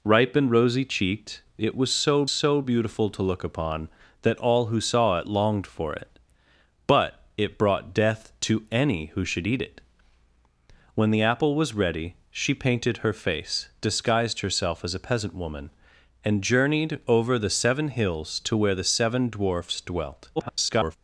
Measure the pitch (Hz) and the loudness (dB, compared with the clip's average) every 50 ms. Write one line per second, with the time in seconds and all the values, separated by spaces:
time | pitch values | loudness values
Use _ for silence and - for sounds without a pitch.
0 | _ 104 107 113 131 131 - 151 139 123 117 117 120 123 120 131 135 - - - | _ 6 6 6 6 4 4 2 2 6 6 6 4 4 2 0 -2 -2 -2 0
1 | 104 92 101 - - - - - _ _ _ - 107 113 - 123 131 123 - - | 0 0 0 -2 -6 -16 -18 -18 _ _ _ -2 -2 -2 0 0 -2 0 0 0
2 | - 156 143 143 143 135 - - - 147 147 143 139 127 120 117 110 107 - - | 2 2 2 2 0 0 -2 0 0 2 2 2 0 2 0 2 0 0 -2 -2
3 | 110 101 - - 98 95 90 - - 85 - - 82 80 78 78 80 - - _ | -2 -2 0 -2 0 0 0 -2 -4 -8 -4 -4 -4 -4 -4 -4 -6 -10 -12 _
4 | - - _ _ - 113 113 - - 120 117 120 120 107 113 110 - - - 120 | -20 -20 _ _ 0 0 0 2 2 2 2 2 2 0 -2 -2 -2 0 2 2
5 | 117 107 90 85 - - 104 101 104 107 107 101 92 - - - 85 76 - - | 4 4 2 0 -2 -2 0 2 2 2 0 -2 -4 -8 -8 -6 -6 -6 -6 -8
6 | - _ _ - _ _ _ _ _ _ _ _ _ _ _ _ _ - 139 131 | -12 _ _ -20 _ _ _ _ _ _ _ _ _ _ _ _ _ 4 4 4
7 | 110 - - _ - _ _ - 107 98 - _ 110 101 95 69 - - 92 110 | 4 0 -6 _ -20 _ _ -4 -4 -4 0 _ 2 2 2 0 -4 -2 0 2
8 | 107 110 110 - - - - _ - - 110 110 - _ 110 117 143 151 107 82 | 2 2 2 0 -8 -20 -10 _ -2 0 0 -2 -2 _ -2 0 0 0 0 -2
9 | 78 78 - 98 92 - - 90 82 98 127 127 - - _ - _ _ _ _ | -6 -6 -4 -4 -4 -4 -4 -4 -2 -2 -4 -4 -6 -10 _ -20 _ _ _ _
10 | _ _ _ _ _ _ _ _ _ _ _ _ _ _ - _ _ _ _ - | _ _ _ _ _ _ _ _ _ _ _ _ _ _ -20 _ _ _ _ 0
11 | 107 107 107 107 107 113 120 - 156 147 143 151 160 - 107 104 98 87 80 82 | 2 2 4 4 2 2 2 2 0 0 2 0 -2 -2 0 0 0 0 0 -4
12 | 80 90 - _ _ _ _ - - - 139 - - 131 123 117 - 123 110 - | -6 -8 -10 _ _ _ _ -6 -2 -2 -2 0 0 0 0 0 0 -4 -4 0
13 | - 113 101 - - 98 82 78 - - - - - - _ _ - 110 - - | -2 -4 -4 -2 -4 -4 -4 -4 -6 -6 -8 -8 -8 -10 _ _ -4 -4 -4 -2
14 | - 120 113 117 120 110 - - - 98 - - 101 87 82 - - 87 92 90 | 0 0 2 2 2 -2 -4 -4 -4 -4 -4 -2 -2 -2 -4 -4 -6 -8 -8 -8
15 | - - 123 117 104 98 - 90 87 78 76 71 71 73 _ _ _ _ _ _ | -4 -4 -4 -4 -4 -6 -8 -8 -8 -8 -8 -10 -12 -14 _ _ _ _ _ _
16 | _ _ _ _ - 107 107 101 95 104 120 127 135 143 151 151 160 156 156 - | _ _ _ _ -2 0 0 0 0 2 2 2 2 2 0 -2 -2 -4 -6 -8
17 | - - 117 117 113 120 127 120 104 95 - - - 120 131 151 156 147 120 123 | 0 2 2 2 4 2 0 0 0 -2 -2 0 0 0 0 0 -4 -4 -2 -2
18 | 107 92 82 78 78 - - - - - 117 107 104 101 98 90 87 - - - | -2 0 -2 -4 -6 -8 -10 -8 -4 -2 0 2 2 2 0 0 -2 -2 0 0
19 | 117 113 117 127 127 117 107 101 101 95 90 87 82 - - - - - 90 85 | 0 0 0 0 -2 -2 -2 -2 -2 0 0 -2 -4 -6 -10 -8 -8 -6 -4 -4
20 | 76 67 69 _ - - _ - - - _ - - - - 113 101 80 - _ | -4 -6 -10 _ -20 -8 _ -6 -6 -6 _ -6 -4 0 0 0 0 0 -4 _